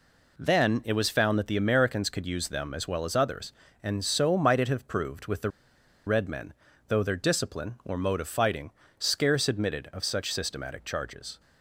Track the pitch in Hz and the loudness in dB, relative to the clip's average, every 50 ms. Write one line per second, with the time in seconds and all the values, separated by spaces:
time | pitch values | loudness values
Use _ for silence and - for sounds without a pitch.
0 | _ _ _ _ _ _ _ - 127 147 180 180 127 107 110 120 - 110 107 110 | _ _ _ _ _ _ _ -4 0 4 6 6 6 6 4 2 0 0 2 2
1 | 107 - - - 110 107 107 104 104 - 107 101 101 107 120 131 127 123 - 104 | 2 2 2 4 4 4 4 2 2 2 0 2 2 4 4 4 4 4 2 -2
2 | 101 - - 101 87 90 87 87 87 - - 69 71 73 67 - - - 90 82 | -4 -2 -4 -4 -4 -4 -4 -4 -4 -4 -4 -4 -4 -4 -6 -8 -6 -4 -4 -4
3 | 82 85 - 123 135 110 80 - - - _ _ - - _ _ - 104 101 101 | -4 0 2 2 0 0 -2 -10 -12 -16 _ _ -20 -20 _ _ -4 -2 -2 -2
4 | 95 - - - 147 156 180 190 156 123 127 127 127 117 139 123 - - - 98 | -2 -2 0 2 2 4 4 4 4 4 4 4 2 0 0 -2 -4 -4 -2 -2
5 | 80 67 71 - - - 101 - - 104 - _ _ _ _ _ _ _ _ _ | -2 -2 -6 -10 -4 -4 -4 -2 -2 -4 -6 _ _ _ _ _ _ _ _ _
6 | _ 98 107 110 101 80 78 67 55 50 - _ _ - _ _ _ _ 113 107 | _ 0 0 0 0 -2 -8 -8 -10 -14 -18 _ _ -20 _ _ _ _ 0 2
7 | 101 101 95 90 - 165 170 - - - - 80 78 104 120 - _ - 95 90 | 2 2 -2 0 0 0 0 0 -2 -6 -6 -8 -8 -8 -10 -12 _ -4 -4 0
8 | 92 98 95 87 80 - - - 117 110 92 76 71 73 _ _ - _ _ _ | 0 0 0 0 -2 -4 0 0 2 2 0 -4 -8 -12 _ _ -20 _ _ _
9 | - - - - 147 143 151 143 - - 113 104 104 95 - 73 - - - 95 | -2 -2 0 2 2 2 4 2 2 0 0 0 0 0 -2 -4 -8 -10 -10 -8
10 | - - - 98 - - - - 87 - - 69 65 65 - - - - - 80 | -6 -4 -4 -4 -4 -4 -4 -4 -4 -6 -6 -6 -8 -8 -10 -12 -8 -6 -6 -4
11 | 69 - - - - - - _ _ _ _ _ | -6 -6 -10 -16 -16 -16 -18 _ _ _ _ _